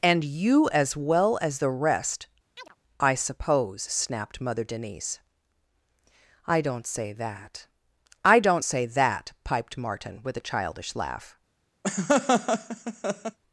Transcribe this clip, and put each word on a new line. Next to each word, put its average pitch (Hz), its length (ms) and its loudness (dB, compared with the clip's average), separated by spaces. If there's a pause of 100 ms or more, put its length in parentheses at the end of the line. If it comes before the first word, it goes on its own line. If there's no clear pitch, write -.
"And 175 200 4
you 202 460 4
as 143 280 2
well 170 460 2
as 147 160 -4
the 139 120 0
rest, 131 580 -2 (720)
I 135 160 4
suppose," 123 680 -2
snapped - 580 -6
Mother 117 240 -4
Denise. 110 560 -8 (1300)
"I 165 160 2
don't 123 240 -4
say 104 260 -6
that 104 540 -10 (580)
I 214 140 10
don't 185 260 4
say 127 240 -2
that," 120 460 2 (100)
piped - 340 -4
Martin, 110 460 -8
with 127 140 -6
a - 120 -8
childish 92 460 -4
laugh. 69 420 -8 (2250)